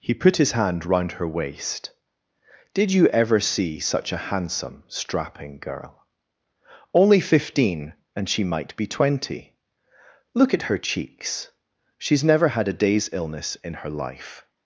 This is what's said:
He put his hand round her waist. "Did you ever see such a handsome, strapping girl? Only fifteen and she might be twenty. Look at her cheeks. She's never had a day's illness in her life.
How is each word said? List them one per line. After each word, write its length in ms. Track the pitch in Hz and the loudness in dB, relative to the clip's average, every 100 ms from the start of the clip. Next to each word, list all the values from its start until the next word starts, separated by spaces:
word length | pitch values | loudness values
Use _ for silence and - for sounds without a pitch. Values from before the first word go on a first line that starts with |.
He 120 | - | -4
put 240 | 120 185 180 | 4 4 4
his 160 | 147 | 0
hand 320 | 117 98 87 | 2 0 -2
round 280 | 87 90 90 | 0 0 0
her 140 | - 85 | -4 -6
waist. 640 | 82 71 73 - - - _ _ _ _ _ _ - _ | -4 -6 -8 -10 -10 -14 _ _ _ _ _ _ -20 _
"Did 180 | - 202 | -2 2
you 160 | 190 170 | 4 6
ever 300 | 113 113 110 | 4 4 2
see 400 | - - 90 78 | 2 -2 -2 -4
such 320 | - - - | -4 -4 -4
a 60 | 82 | -8
handsome, 680 | - 98 87 - 65 - _ | -4 -4 -4 -6 -8 -14 _
strapping 720 | - - 87 78 - 73 71 | -12 -4 -4 -6 -12 -16 -12
girl? 440 | - 69 - _ _ _ _ _ _ _ _ - _ | -12 -10 -14 _ _ _ _ _ _ _ _ -20 _
Only 280 | 170 202 196 | 4 6 6
fifteen 720 | - 156 - - 113 82 73 - _ | 6 2 4 0 2 0 -8 -14 _
and 120 | - 95 | -8 -4
she 160 | - | -2
might 320 | 92 80 - | -2 -2 -6
be 120 | - 104 | -8 -6
twenty. 680 | - 143 139 - - - _ _ _ _ _ - _ _ | 0 0 0 -4 -10 -12 _ _ _ _ _ -20 _ _
Look 200 | 233 262 | 2 2
at 100 | 165 | 2
her 140 | - 101 | 0 -4
cheeks. 760 | - - 71 _ - - - _ _ _ _ _ | -2 -6 -6 _ -10 -10 -12 _ _ _ _ _
She's 260 | - 143 | 0 2
never 260 | 156 156 160 | 4 4 4
had 180 | 113 98 | 2 -2
a 60 | |
day's 360 | 87 101 104 - | 2 2 2 0
illness 420 | 92 80 78 - - | -6 -6 -6 -10 -10
in 120 | 85 | -12
her 140 | 80 78 | -10 -8
life. 540 | 76 64 65 - - _ _ | -8 -8 -10 -18 -20 _ _